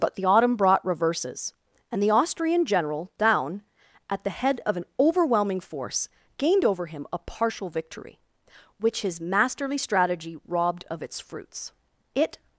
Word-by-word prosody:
But - - +1
the 190 - -4
autumn 230 +6 +6
brought 190 -3 +5
reverses; 170 -2 -2 0.4
and 195 - -2
the 205 - +4
Austrian 330 +8 +3
general, 170 - -1
Daun, 205 -5 +3 0.5
at 195 0 -4
the 200 - -2
head 265 +5 0
of 210 - +1
an 175 - -5 0.2
overwhelming 255 - +3
force, 185 - -3 0.3
gained 360 +7 +4
over 180 -3 +1
him 150 -3 -10
a 175 - -3
partial 225 +1 -3
victory, 160 -1 -9 0.6
which 225 +1 0
his 175 -4 -2
masterly 250 - +1
strategy 180 - 0
robbed 175 0 -1
of 165 -2 -7
its - - -4
fruits. - - -8 0.4
It - - 0
195 Hz, 155 wpm, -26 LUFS, 175-230 Hz, 0.6 s, autumn